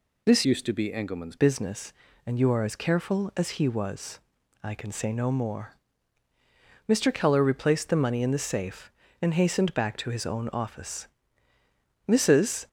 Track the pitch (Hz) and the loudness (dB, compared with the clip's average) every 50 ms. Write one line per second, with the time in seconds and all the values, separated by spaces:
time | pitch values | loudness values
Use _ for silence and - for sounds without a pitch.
0 | _ _ _ _ _ 214 240 226 - 135 123 - - - 107 107 107 104 92 110 | _ _ _ _ _ 4 6 6 6 2 2 2 0 -4 -2 -2 -4 -4 -4 -6
1 | 104 95 95 87 85 85 - _ 143 143 135 - 104 90 104 - - - _ _ | -6 -4 -6 -8 -8 -10 0 _ 4 4 4 2 -6 -6 -6 -8 -12 -16 _ _
2 | - _ _ _ _ 120 120 120 131 127 120 117 110 107 - - - 170 170 175 | -20 _ _ _ _ -6 0 2 2 2 2 2 0 -2 -4 -4 -2 0 0 0
3 | - - 196 196 202 185 _ - 175 - - - 156 131 113 110 101 98 101 - | 0 -2 -2 -2 -2 -4 _ -4 -4 -4 -2 0 0 0 0 -2 -4 -4 -6 -10
4 | - - - - _ _ _ _ _ _ _ _ - 107 107 - - 104 101 - | -12 -16 -16 -18 _ _ _ _ _ _ _ _ -8 -8 -8 -8 -10 -10 -8 -6
5 | - 110 110 117 120 127 135 131 120 110 104 107 110 - _ _ _ _ _ _ | -4 -4 -2 -2 -2 -2 -2 -2 -2 -4 -6 -8 -10 -14 _ _ _ _ _ _
6 | _ _ _ _ _ _ _ _ _ _ _ _ _ _ - _ _ - 220 214 | _ _ _ _ _ _ _ _ _ _ _ _ _ _ -20 _ _ 0 0 2
7 | - 262 247 - - 156 143 139 139 135 131 - - 151 151 156 - - 170 160 | 2 0 0 2 2 4 4 4 4 2 2 2 2 0 0 0 0 -2 0 2
8 | 139 120 120 120 123 127 135 143 - - - 107 92 95 - - - - _ _ | 2 0 0 0 0 0 0 -2 -2 -4 -4 -4 -4 -6 -10 -12 -20 -20 _ _
9 | _ _ _ _ - 170 160 175 180 175 - - 190 170 - - 113 107 - - | _ _ _ _ -2 0 2 2 2 2 2 0 0 0 0 -2 -2 -2 -4 -6
10 | - 120 117 117 - 87 101 117 117 - - 120 113 107 - - 98 - - - | -6 -6 -6 -4 -4 -4 -4 -4 -4 -4 -4 -4 -6 -6 -8 -14 -12 -12 -12 -12
11 | - _ _ _ _ _ _ _ _ _ _ _ _ _ _ _ _ _ _ _ | -14 _ _ _ _ _ _ _ _ _ _ _ _ _ _ _ _ _ _ _
12 | _ - 214 262 - - 147 139 196 - - - - _ | _ 0 2 2 6 6 6 6 4 2 -4 -8 -10 _